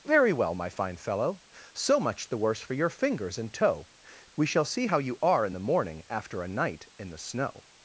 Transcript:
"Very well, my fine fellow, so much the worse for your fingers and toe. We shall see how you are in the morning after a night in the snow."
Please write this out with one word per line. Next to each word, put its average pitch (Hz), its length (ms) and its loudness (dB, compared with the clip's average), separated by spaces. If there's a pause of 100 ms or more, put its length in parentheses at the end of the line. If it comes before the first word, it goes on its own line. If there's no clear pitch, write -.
"Very 285 280 6
well, 95 220 2
my 90 140 -4
fine 92 280 -4
fellow, 117 440 -2 (320)
so - 260 2
much 127 300 -2
the 123 80 -2
worse 110 240 2
for - 120 -8
your 156 160 0
fingers 160 480 -2
and 113 160 -8
toe. 107 340 2 (480)
We 151 100 2
shall 151 200 2
see 247 220 -2
how 180 140 2
you 131 240 -2
are 156 220 4
in 90 120 -4
the 87 60 -6
morning 101 500 -2
after 107 320 -6
a 90 60 -4
night 107 400 -6 (120)
in 98 120 -10
the 78 60 -14
snow." - 480 -8 (200)